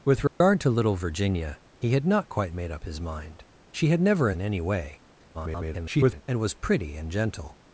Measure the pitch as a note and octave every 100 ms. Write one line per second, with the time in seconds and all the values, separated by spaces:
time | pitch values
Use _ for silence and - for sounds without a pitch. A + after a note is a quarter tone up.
0 | - C3 - - F3 - C#3 A#2 A2 F#2
1 | F2 D#2+ G2+ F#2 D#2+ - - - A#2+ C3+
2 | D#3 G3+ - - F#2 F2 F2 D2+ - D#2
3 | E2 D#2 D#2 D#2 - - - - D#3 E3+
4 | F#3+ G3 A#2 F2 G2+ G2+ E2+ G2 C#2+ -
5 | - - - D#2+ D#2+ D#2+ D#2+ D#2 E2 D3+
6 | B2+ - - A#2+ A2 - - E3 D#2 D#2
7 | D#2+ F#2+ A2 - D2+ - -